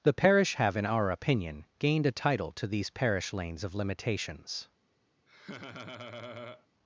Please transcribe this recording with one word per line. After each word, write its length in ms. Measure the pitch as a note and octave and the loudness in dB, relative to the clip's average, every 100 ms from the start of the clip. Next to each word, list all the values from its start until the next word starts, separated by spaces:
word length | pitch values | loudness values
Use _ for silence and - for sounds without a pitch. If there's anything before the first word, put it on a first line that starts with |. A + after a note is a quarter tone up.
The 100 | D3+ | 2
parish 420 | - F#3 G3 G3 | 6 6 6 4
have 200 | - G#2+ | 4 2
in 100 | G2 | 4
our 260 | G2+ A2+ G2 | 0 2 2
opinion 540 | F2 - B2+ E2 D2+ - _ | 2 2 2 0 -8 -16 _
gained 300 | C#3+ D#3 C#3+ | 0 2 0
a 40 | |
title 400 | - D3 B2+ E2 | 2 0 2 -2
to 120 | - | -6
these 240 | G#2 G#2 F#2+ | -4 -4 -4
parish 440 | - B2+ G2 - | -2 0 0 -2
lanes 300 | G2+ E2+ E2 | -6 -6 -6
of 120 | G2+ | -6
Limitations. 920 | G2 G2 F#2+ - G2+ - D2+ - - - _ _ _ _ _ _ _ - C3+ C3 C3 A#2 A#2+ A#2+ A#2 A#2+ A#2 A#2+ B2 _ _ | -4 -4 -4 -4 -4 -6 -12 -12 -12 -12 _ _ _ _ _ _ _ -16 -14 -14 -14 -14 -14 -14 -14 -14 -14 -16 -18 _ _